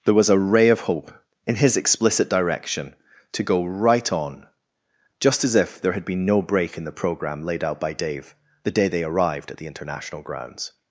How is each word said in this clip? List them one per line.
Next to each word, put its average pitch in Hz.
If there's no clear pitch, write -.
There 107
was 104
a 98
ray 110
of 113
hope 80
in 120
his 117
explicit -
direction 85
to 110
go 92
right 110
on, 71
just 135
as 123
if 98
there 95
had 90
been 92
no 104
break 90
in 82
the 76
programme 76
laid 85
out 76
by 78
Dave 76
the 101
day 101
they 87
arrived 80
at 71
the 78
International 76
grounds. 64